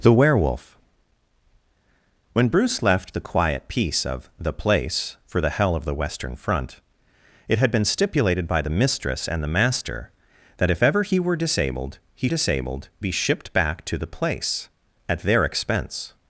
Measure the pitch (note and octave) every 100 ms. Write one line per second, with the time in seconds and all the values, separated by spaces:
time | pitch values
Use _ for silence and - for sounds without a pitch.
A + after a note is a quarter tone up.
0 | A#2+ A#2 D3 B2+ D2 A#1+ - _ _ _
1 | _ _ _ _ _ _ _ _ _ _
2 | _ _ _ - B2 F3 A#3+ - G#2+ F#2
3 | - F2+ - F#2 E2 C#2 - - E2+ -
4 | C2+ C2 - - D#2+ - G#2 G2 C2 -
5 | - - _ F#2 D2+ - G2 E2 D2 C#2+
6 | C#2+ - C2 B1+ - E2+ B1+ - _ _
7 | _ _ _ _ - A2+ B2+ A2+ G#2 -
8 | G3+ D3+ G#2 F2+ E2+ E2 D2+ E2 C3 -
9 | - C2 - E2 D2+ E2+ A#2+ C3 - A#1
10 | - _ _ _ _ - F2 F2 B2+ G3
11 | G3+ F#3 F3 E3 E3 - C#2 B1+ C2+ C2
12 | _ _ B2+ D#3 - C#2 B1+ C2+ - _
13 | F#2+ - - D3 - F#2 D#2 E2 - D#2+
14 | D#2+ - E3 G2 - - - _ _ _
15 | - E2+ F#2 A2+ D2+ - - A2 - -
16 | - _